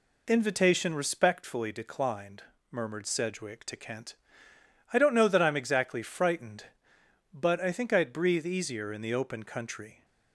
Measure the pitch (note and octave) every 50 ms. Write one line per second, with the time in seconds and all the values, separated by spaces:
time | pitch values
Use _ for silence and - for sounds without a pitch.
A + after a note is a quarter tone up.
0 | _ _ _ _ _ - A3+ A#3 G#3+ G#3+ F#3+ - F#3+ F3+ F3 - - F3+ D#3+ D3
1 | C#3 - - _ - F3+ F3+ - - - - B2 A2+ A2 G#2+ A#2+ A2 - - -
2 | C3+ B2+ A2 G2+ G2+ G2+ G2+ G2 - - _ _ _ _ - A#2+ A2+ G#2+ G#2+ G#2+
3 | G#2 - - - A#2+ A2 G#2+ - A2 G#2 A2+ _ - - - - - - A2+ A2
4 | A#2+ - - _ _ _ _ - - - - _ _ _ _ _ _ _ - B3
5 | C#4+ D4 A#3+ A#3 A3+ G#3 F#3 F3+ E3+ D#3 D3 D3 B2 A#2+ C#3+ B2+ B2+ - - A#2+
6 | A2 - - - F3+ F3 E3+ D#3+ B2 A2 G#2+ G#2 - - _ _ _ _ _ _
7 | _ _ _ _ _ _ - C#3 C3+ F3 F3 F3 F#3 F#3 F3 - B3 A3+ A3+ F#3
8 | D#3+ B2+ A#2+ D#3 F3 F3+ F3 E3 D3+ F3 F#3 F#3 F3+ D3 B2+ G#2+ G#2 G#2 G#2+ G#2+
9 | A2 A2+ A#2 B2+ C3 - - A2 G#2+ - - C3 A#2 A2+ - - G#2+ A2 A2 _
10 | _ _ _ _ _ _